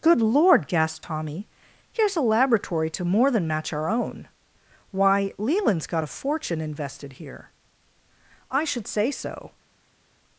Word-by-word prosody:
"Good 330 -4 +5
Lord!" 260 - +5
gasped 160 -2 0
Tommy. 155 +4 -6 0.4
"Here's 430 -4 +1
a 325 - +1
laboratory 220 - +2
to 180 - -4
more 215 +10 +3
than 195 -10 0
match 155 0 -3
our 155 +1 -2
own. 235 +2 -3 0.6
Why, 195 0 +3
Leland's 220 - 0
got 160 -2 -2
a - - -5
fortune 275 - -3
invested 145 -2 -7
here!" 130 - -14 1.0
"I 280 +4 +1
should 240 -8 -3
say 215 +5 +1
so. - - -7
195 Hz, 140 wpm, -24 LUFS, 160-265 Hz, 1.0 s, Good